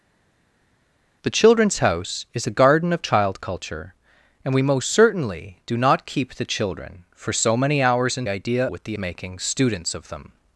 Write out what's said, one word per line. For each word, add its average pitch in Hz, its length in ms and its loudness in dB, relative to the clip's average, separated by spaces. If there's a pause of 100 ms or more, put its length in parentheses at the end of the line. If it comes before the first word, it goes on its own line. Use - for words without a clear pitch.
(1200)
The - 160 -4
"Children's 220 400 6
House" 95 540 -2
is - 140 -6
a 107 100 -6
garden 160 360 4
of 165 100 -4
child 101 380 0
culture, 87 520 -10 (500)
and 135 120 -2
we 135 80 2
most 135 280 0
certainly 117 760 2
do 117 100 -4
not 135 300 2
keep - 260 -4
the - 140 -8
children 87 580 -6 (100)
for - 160 -8
so 113 240 2
many 139 280 0
hours 123 340 2
in 127 120 -6
idea 120 400 -2
with 87 140 -8
the 104 160 -6
making 92 400 -8
students 107 560 -2
of 82 160 -14
them! 76 240 -14 (240)